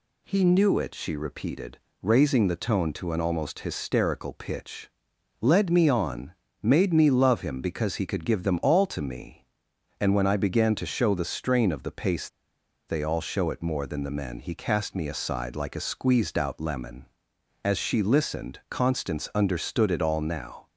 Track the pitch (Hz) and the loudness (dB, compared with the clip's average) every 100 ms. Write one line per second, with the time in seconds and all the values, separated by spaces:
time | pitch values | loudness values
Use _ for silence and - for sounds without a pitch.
0 | _ _ _ 196 180 180 202 107 69 - | _ _ _ 2 4 6 4 2 -2 -6
1 | - 76 76 - 87 67 62 - _ _ | -6 -4 -4 -6 -8 -6 -10 -14 _ _
2 | 95 117 143 135 95 85 - 104 82 73 | 2 4 4 4 2 0 0 0 0 -2
3 | 87 82 82 82 76 - 90 - - 120 | -4 -2 0 -2 -4 -6 -8 -8 -2 0
4 | 92 71 71 - - 76 - - - _ | 2 -2 -6 -10 -8 -8 -8 -18 -18 _
5 | _ _ _ _ 117 180 190 175 160 120 | _ _ _ _ 2 2 4 4 4 2
6 | 78 60 71 _ _ _ 107 147 190 160 | 0 -4 -10 _ _ _ 2 4 4 4
7 | 151 127 131 113 82 65 90 - 104 - | 4 4 4 2 -2 -4 -4 -2 -4 -2
8 | 95 92 82 104 95 90 131 170 196 - | -2 -2 0 0 2 0 2 2 0 -2
9 | 69 62 55 - _ _ _ _ _ _ | -6 -6 -12 -18 _ _ _ _ _ _
10 | 101 101 98 101 95 113 110 104 85 - | 2 4 2 2 2 4 2 2 -4 0
11 | 113 90 85 - - 127 107 71 76 - | 0 2 -2 -4 0 2 2 0 -6 -4
12 | 104 87 - _ _ _ _ _ _ 80 | -2 -2 -6 _ _ _ _ _ _ -4
13 | 76 82 - 101 85 65 82 76 71 73 | 0 -2 -2 -2 -2 -2 -2 -2 -4 -4
14 | 71 71 65 58 69 85 - 107 - 95 | -4 -4 -6 -8 -8 -8 -2 -2 -2 -6
15 | 76 73 - 67 62 76 73 - - - | -6 -6 -4 -4 -4 -4 -6 -6 -8 -2
16 | 127 123 104 82 71 - 78 67 60 62 | 2 2 2 -2 -2 -2 -4 -4 -8 -12
17 | - _ _ _ _ _ 101 98 - 117 | -18 _ _ _ _ _ -2 -2 0 0
18 | 101 139 - 65 57 - _ - 131 127 | 2 2 0 -8 -8 -12 _ -2 0 0
19 | - 78 - 104 98 87 - - 104 82 | -2 -4 -2 0 0 0 -2 0 2 2
20 | 80 78 78 80 60 - _ | 0 0 -2 -4 -8 -16 _